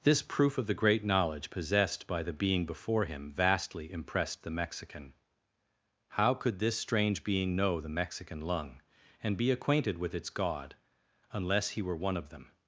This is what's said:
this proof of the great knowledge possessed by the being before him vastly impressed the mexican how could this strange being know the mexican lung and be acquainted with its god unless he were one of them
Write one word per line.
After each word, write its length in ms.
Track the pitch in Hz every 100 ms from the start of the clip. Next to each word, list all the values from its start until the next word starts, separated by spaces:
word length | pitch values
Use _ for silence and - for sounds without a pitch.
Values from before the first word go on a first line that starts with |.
this 200 | 143 147
proof 340 | - - 143 139
of 80 |
the 80 | 107
great 300 | 95 107 107
knowledge 480 | 107 95 85 76 -
possessed 560 | 95 78 101 95 - -
by 160 | 87
the 100 | 82
being 320 | 76 98 92
before 400 | 82 80 - 110
him 300 | 85 73 73
vastly 580 | 76 92 95 - 85 80
impressed 520 | 87 78 113 98 -
the 80 | 85
mexican 640 | 82 85 - - 76 69 _ _ _ _ _ _ _ _ _ _
how 240 | - 110
could 240 | 131 123 95
this 200 | 110 110
strange 460 | - 110 104 101
being 320 | - 95 92 92
know 240 | 98 85
the 80 | 78
mexican 520 | 80 90 - - 78
lung 400 | 80 85 71 64 _ _ _ _
and 160 | 110 98
be 140 | 123
acquainted 460 | 123 - 151 117 85
with 180 | 87
its 140 | 87 -
god 460 | - 92 76 69 - _ _ _ _ _
unless 380 | 107 90 101 -
he 100 | -
were 160 | 92 82
one 200 | 95 92
of 120 | 73
them 220 | 71 64 _